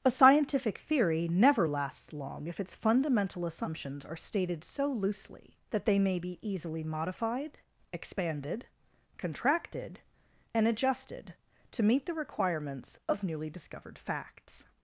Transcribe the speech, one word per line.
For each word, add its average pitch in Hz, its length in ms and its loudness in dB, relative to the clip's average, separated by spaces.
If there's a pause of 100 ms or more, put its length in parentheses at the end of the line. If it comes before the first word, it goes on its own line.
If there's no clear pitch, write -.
A 262 60 6
scientific 269 680 6
theory 170 500 2
never 185 380 6
lasts 143 480 -4
long 143 320 -8
if 170 120 -8
its 180 160 -6
fundamental 220 720 2
assumptions 160 600 -6
are 165 100 -8
stated 175 480 -4
so - 220 -4
loosely - 720 -4 (140)
that - 120 0
they 202 140 4
may 190 200 2
be 175 220 -6
easily 165 420 -4
modified, 185 760 -4 (340)
expanded, 165 720 -4 (540)
contracted, - 800 -2 (540)
and 220 120 4
adjusted 233 680 -2 (380)
to - 100 0
meet 226 240 4
the 339 80 -4
requirements 165 840 -2 (120)
of 247 120 0
newly 156 280 -4
discovered - 480 -12
facts. - 680 -8 (200)